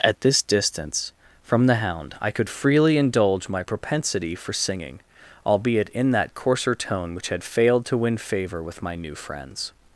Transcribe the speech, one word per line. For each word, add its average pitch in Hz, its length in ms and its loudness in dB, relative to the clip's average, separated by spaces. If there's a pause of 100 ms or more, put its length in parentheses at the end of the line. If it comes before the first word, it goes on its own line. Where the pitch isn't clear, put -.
At 107 180 2
this 135 200 4
distance - 720 -2 (340)
from 120 220 4
the 123 80 6
hound 87 440 -4
I 107 120 -2
could 107 180 -2
freely 151 480 4
indulge 113 520 2
my 95 120 -2
propensity 98 720 -4
for - 180 -8
singing, 85 480 -6 (460)
albeit 107 480 2
in 131 180 2
that 101 220 0
coarser 127 400 0
tone 90 400 -4
which 87 160 -8
had 87 140 -4
failed 120 420 2
to 131 120 -2
win 117 200 0
favor 90 460 -4
with 82 180 -10
my 85 140 -6
new 82 180 -10
friends. - 580 -12 (240)